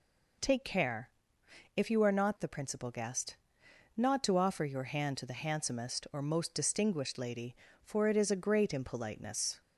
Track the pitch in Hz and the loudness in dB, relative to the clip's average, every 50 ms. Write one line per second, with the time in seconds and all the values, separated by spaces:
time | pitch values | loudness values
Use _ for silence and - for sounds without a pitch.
0 | _ _ _ _ _ _ _ _ - - 269 247 - - - 190 156 127 117 110 | _ _ _ _ _ _ _ _ 2 2 2 2 2 -2 2 2 2 2 0 -4
1 | 123 - _ _ _ _ _ _ _ _ - - - _ _ - 202 - 226 220 | -6 -10 _ _ _ _ _ _ _ _ -20 -20 -20 _ _ 0 2 4 6 6
2 | 214 202 196 196 196 208 208 _ - 151 - - 139 - - 127 - 123 120 120 | 6 6 6 6 2 2 0 _ -6 -6 -4 -6 -6 -6 -6 -6 -6 -6 -4 -4
3 | 113 117 127 - - - - _ _ _ _ _ _ - - - - _ _ 220 | -4 -4 -4 -6 -6 -6 -12 _ _ _ _ _ _ -20 -20 -20 -20 _ _ 0
4 | 240 262 277 262 262 - 190 180 185 190 - - 160 143 135 131 131 123 143 147 | 2 2 2 2 2 2 4 4 4 2 0 -2 -4 -4 -4 -6 -6 -4 -2 -2
5 | 147 143 135 - - 123 123 - - 156 156 156 - - 127 117 117 123 - - | -2 -2 -2 -4 -6 -8 -8 -6 -4 -4 -2 -2 -2 -4 -4 -4 -6 -6 -6 -8
6 | - - - 143 143 147 156 165 160 - _ 151 147 - - - 214 220 190 151 | -8 -6 -6 -4 -2 0 0 -2 -2 -2 _ -2 -2 0 0 2 0 2 0 0
7 | 131 - - - 123 120 120 120 117 123 - - - - - _ _ - - 214 | -4 -4 -6 -6 -6 -6 -6 -6 -8 -10 -12 -16 -20 -20 -20 _ _ -4 0 2
8 | 214 214 214 214 208 190 208 185 - 208 214 214 208 190 - 135 131 - - 117 | 2 4 4 4 4 2 0 0 2 2 4 4 4 2 0 -4 -4 -4 -4 -4
9 | 117 107 - - 113 104 110 - - - - - _ _ _ | -4 -6 -6 -8 -10 -8 -4 -4 -4 -4 -4 -8 _ _ _